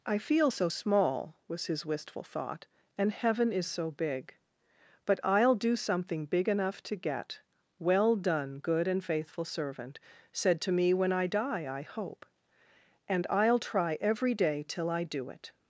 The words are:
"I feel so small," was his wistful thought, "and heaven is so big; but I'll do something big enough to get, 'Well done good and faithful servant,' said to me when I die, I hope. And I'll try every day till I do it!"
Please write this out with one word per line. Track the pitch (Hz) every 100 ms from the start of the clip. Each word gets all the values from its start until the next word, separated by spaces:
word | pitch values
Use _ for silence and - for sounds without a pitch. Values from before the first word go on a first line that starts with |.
"I | - 208
feel | - 311 294
so | - 175
small," | - 208 202 156 135 156 - _
was | 170 -
his | 160
wistful | 156 151 - -
thought, | - - 131 165 - _ _ -
"and | 202
heaven | - 233 220 233
is | 185 175
so | - 160
big; | 147 160 131 135 _ _ _ _ _ _ _ -
but | 196
I'll | - 202 247 226
do | 233 240
something | - 180 180 160 151
big | 175 185
enough | 202 190 -
to | - 190
get, | 156 131 - - _ _ _ _
'Well | 170 185 220 220
done | 180 156 139 139
good | 170 165 175
and | 185
faithful | 185 156 156 - 165
servant,' | - 143 135 123 - - - _
said | - 196 165
to | 196
me | 180 180
when | 185 185
I | 185 180
die, | 208 262 202 143
I | 135
hope. | 147 - 185 - - _ _ _ _ _ _ _ -
And | 185 175
I'll | 196 220 240
try | - 208 170 160
every | 208 220 254
day | 226 165 147 147
till | - 170
I | 170
do | 170 143 127
it!" | - - _